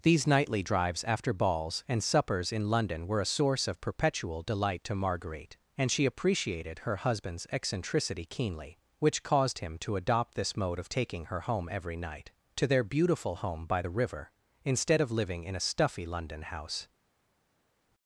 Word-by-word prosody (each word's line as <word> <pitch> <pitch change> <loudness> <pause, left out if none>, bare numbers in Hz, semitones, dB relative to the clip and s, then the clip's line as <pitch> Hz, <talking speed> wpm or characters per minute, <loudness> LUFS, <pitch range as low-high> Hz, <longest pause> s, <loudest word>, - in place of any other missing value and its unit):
These 165 -4 +7
nightly 135 -8 +4
drives 90 -2 +1
after - - 0
balls 80 +1 0
and 115 -6 0
suppers 105 - +3
in 105 -2 -1
London 100 -8 +1
were 105 +2 +1
a 95 - +1
source 135 -3 +3
of - - -4
perpetual 90 - -1
delight 100 -1 -1
to - - -3
Marguerite, 90 -5 -4 0.2
and 130 -3 +2
she 145 - +4
appreciated 105 - 0
her 100 - -2
husband's 100 -7 -2
eccentricity 85 - -1
keenly, 85 - -6 0.2
which 155 0 +3
caused 135 -5 +3
him 80 -1 -8
to 100 +3 -2
adopt 115 +5 +1
this 100 +2 -2
mode 90 -4 -1
of 90 - -9
taking 100 - -3
her 90 0 -5
home 100 -4 -2
every 90 -4 -5
night, 80 -3 -9 0.2
to - - +3
their 130 -2 +5
beautiful 155 - +1
home 85 -3 -5
by 90 +1 +1
the 90 0 -3
river, - - -2 0.3
instead 155 +5 +4
of 140 -6 +1
living 95 -7 -2
in 95 - -6
a 90 - +1
stuffy 85 - +1
London 80 -3 -7
house. - - -6
95 Hz, 175 wpm, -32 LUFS, 85-125 Hz, 0.3 s, These